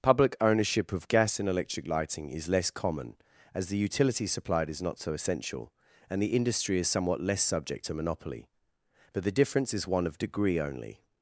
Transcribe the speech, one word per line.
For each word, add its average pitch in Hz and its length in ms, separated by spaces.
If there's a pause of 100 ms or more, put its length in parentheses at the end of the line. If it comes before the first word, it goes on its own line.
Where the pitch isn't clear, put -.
Public 131 380
ownership 107 520
of 90 140
gas 110 320
and 101 80
electric 90 400
lighting 78 440
is 80 180
less 92 220
common, 71 460 (360)
as 92 140
the 101 100
utility 113 480
supplied 82 420
is 76 140
not 87 160
so - 160
essential 69 580 (380)
and 95 100
the 101 160
industry 117 440
is 87 80
somewhat 90 340
less 101 220
subject 76 420
to - 100
monopoly; 78 540 (640)
but 92 120
the 98 80
difference 135 420
is 95 140
one 92 180
of 80 120
degree 101 420
only. 64 420 (200)